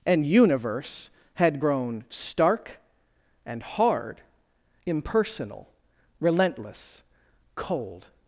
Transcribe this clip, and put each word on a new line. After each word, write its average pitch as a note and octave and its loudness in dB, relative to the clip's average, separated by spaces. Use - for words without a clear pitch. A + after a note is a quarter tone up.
And E3 2
universe C#3+ 2
had D#3+ 2
grown B2+ -2
stark - 0
and A#2 -10
hard, E3 -2
impersonal, D3+ -2
relentless, E3 0
cold. G2+ -8